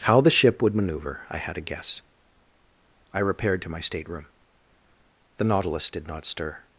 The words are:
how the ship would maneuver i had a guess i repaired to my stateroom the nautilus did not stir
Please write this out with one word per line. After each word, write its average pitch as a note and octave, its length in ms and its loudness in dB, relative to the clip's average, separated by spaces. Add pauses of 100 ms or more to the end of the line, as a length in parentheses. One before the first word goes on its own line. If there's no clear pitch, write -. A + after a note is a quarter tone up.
how A2+ 140 8
the D3 120 8
ship B2 320 4
would G#2 100 4
maneuver D#2 460 -2 (100)
i D#2 80 -8
had D#2+ 220 -8
a - 20 -10
guess D#2 400 -6 (1120)
i G2 60 -2
repaired G2 440 0
to F2 60 -10
my E2 120 -8
stateroom D#2+ 460 -8 (1080)
the G#2+ 80 -2
nautilus F#2 460 0
did D#2+ 180 -10
not D#2+ 160 -10
stir D#2 360 -6 (200)